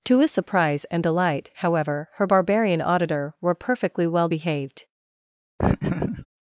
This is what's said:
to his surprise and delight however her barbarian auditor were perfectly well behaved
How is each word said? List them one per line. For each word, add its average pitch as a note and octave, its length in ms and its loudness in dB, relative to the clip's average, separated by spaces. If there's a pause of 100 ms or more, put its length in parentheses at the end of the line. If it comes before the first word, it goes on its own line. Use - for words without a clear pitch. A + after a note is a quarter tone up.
to B3+ 140 4
his D4+ 120 4
surprise E3 540 0
and E3+ 180 -4
delight E3 540 0
however D3+ 580 -2
her G3+ 120 -2
barbarian F#3+ 580 2
auditor D#3 580 -2
were F3 140 0
perfectly F#3 520 -2
well E3+ 220 2
behaved D#3 600 -4 (1600)